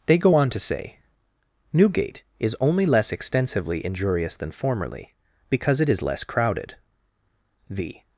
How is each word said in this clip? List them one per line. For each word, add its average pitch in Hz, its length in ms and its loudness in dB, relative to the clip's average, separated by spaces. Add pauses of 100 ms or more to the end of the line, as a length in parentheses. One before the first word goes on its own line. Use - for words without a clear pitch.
They 160 120 6
go 180 180 6
on 143 180 4
to 107 80 -6
say - 400 -6 (720)
"Newgate 165 500 2 (160)
is 110 220 -2
only 180 240 2
less 120 260 2
extensively 87 760 -2
injurious 92 520 -2
than 76 160 -8
formerly 101 600 -6 (360)
because 139 320 0
it 151 80 2
is 101 120 2
less 69 220 -4
crowded. - 520 -2 (920)
The 98 320 -8 (160)